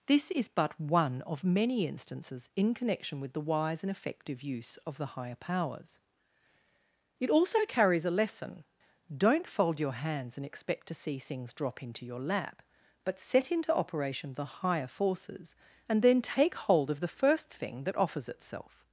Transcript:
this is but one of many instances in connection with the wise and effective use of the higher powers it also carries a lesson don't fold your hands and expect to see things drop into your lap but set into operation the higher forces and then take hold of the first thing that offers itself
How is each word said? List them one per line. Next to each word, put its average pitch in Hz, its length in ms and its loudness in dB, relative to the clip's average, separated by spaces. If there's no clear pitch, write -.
this 285 240 4
is 302 160 0
but - 320 -2
one 147 440 2
of 156 200 -6
many 202 420 2
instances 135 680 -8
in 208 180 2
connection 208 460 -4
with 135 140 -8
the 156 80 -2
wise 156 420 0
and 190 60 -2
effective 139 520 -8
use 131 440 -8
of 143 120 -6
the 143 100 -4
higher 123 280 -8
powers - 640 -4
it 247 100 -2
also 349 380 4
carries 180 380 4
a 175 60 2
lesson - 520 -4
don't 240 320 4
fold 165 320 2
your 143 140 0
hands 135 440 -6
and 139 80 -6
expect - 420 -6
to - 60 -6
see 143 260 -4
things 127 340 -8
drop 135 300 -4
into 120 220 -10
your 120 140 -8
lap 160 440 -4
but 185 160 -4
set - 320 2
into 339 220 0
operation 139 600 -2
the 143 280 -8
higher 165 260 0
forces - 680 -4
and 214 140 4
then 254 200 8
take - 320 2
hold 151 360 4
of 143 100 0
the 170 80 -2
first - 420 2
thing 120 340 -8
that 185 120 -4
offers 139 320 0
itself - 640 -12